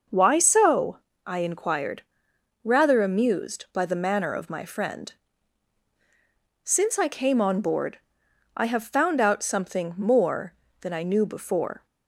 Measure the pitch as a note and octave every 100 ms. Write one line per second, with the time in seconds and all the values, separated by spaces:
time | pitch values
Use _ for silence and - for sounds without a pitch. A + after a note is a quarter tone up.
0 | _ F#3 F#3+ D#4 - A4 G4 A3+ D#3 -
1 | _ _ - F3+ F3 E3+ F3 D3+ C#3 -
2 | _ _ _ _ _ _ A3 B3+ D#4 B3
3 | G3 F#3+ B3 F#3+ - - - - F3+ F3
4 | F3+ G3+ E3 G#2 E3 D#3+ F3 - F#3 -
5 | - - _ _ _ _ _ _ _ _
6 | _ _ _ _ _ _ - - G#4+ -
7 | D#4+ - C4 B3+ G3 F#3+ E3 D#3 D3 -
8 | _ _ _ _ _ - A#3 A#3+ A3+ C4+
9 | E4 D4 G#3 G3+ - G3+ F#3 F#3 E3+ F3
10 | G3+ B3+ E3+ C#3 F3 _ _ _ F3+ E3
11 | F3 G#3 F#3+ F#3 - F3+ - - _ _